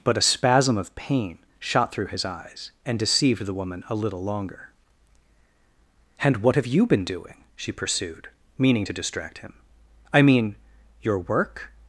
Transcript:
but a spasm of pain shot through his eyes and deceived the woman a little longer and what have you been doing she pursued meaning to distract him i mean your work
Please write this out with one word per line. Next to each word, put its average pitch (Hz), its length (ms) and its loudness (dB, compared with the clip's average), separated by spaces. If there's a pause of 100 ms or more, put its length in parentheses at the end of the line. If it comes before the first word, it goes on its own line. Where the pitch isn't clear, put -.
but 117 140 2
a 104 40 0
spasm 127 560 4
of 92 180 -6
pain 107 420 -4 (220)
shot - 320 0
through 101 160 -4
his - 180 -8
eyes - 460 -12 (140)
and 120 120 -2
deceived 110 480 0
the 98 80 -4
woman 92 360 -6
a 117 60 -4
little 101 280 -4
longer 101 480 -6 (1500)
and 139 180 2
what 113 180 4
have 131 120 0
you 170 200 4
been 104 180 2
doing - 380 -10 (120)
she - 160 -8
pursued - 580 -6 (280)
meaning 123 280 4
to 90 100 -6
distract 87 440 -8
him - 140 -16 (600)
i 143 100 6
mean 120 340 4 (460)
your 104 160 0
work 107 560 -4 (160)